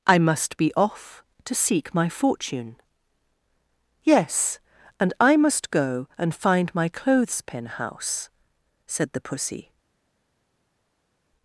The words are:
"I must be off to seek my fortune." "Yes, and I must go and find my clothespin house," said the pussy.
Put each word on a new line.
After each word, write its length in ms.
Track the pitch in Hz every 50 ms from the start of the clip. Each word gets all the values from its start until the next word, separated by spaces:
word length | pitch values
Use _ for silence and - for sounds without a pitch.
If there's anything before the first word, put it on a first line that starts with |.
| _
"I 100 | - 185
must 400 | 175 165 160 156 - - - -
be 160 | - 160 151 -
off 480 | - 196 208 - - - - - - _ _ _ _ _
to 80 | - -
seek 400 | - - - 220 160 - - -
my 160 | 170 165 170
fortune." 680 | - - - 269 - _ - - 143 127 117 113 113 _ _ _ _ _ _ _ _ _ _ _ _ _ _ _ _ _ _ _ _ _ _ _ _ _ _
"Yes, 560 | 311 311 233 165 - - - - - - - _ _ _ _ - - _ _
and 120 | 196 180 - _
I 180 | 233 262 302
must 360 | 311 302 302 - - - -
go 340 | - 165 139 131 127 123 135 _ _
and 160 | - 175 165
find 400 | 156 - - 202 180 180 180 165
my 160 | - 175 165 165
clothespin 760 | - - - 269 269 262 240 - - - _ - - 123 117
house," 640 | 113 - - 120 107 - - - - - - - - _ _ _ _ _ _ _ _ _ _ _
said 240 | - - - 165 139
the 100 | - 131
pussy. 520 | _ - - - - - - - - _ _ _ _ _ _ _ _ _ _ _ _ _ _ _ _ _ _ _ _ _ _ _ _ _ _ _ _ _ _ _ _ _ _ _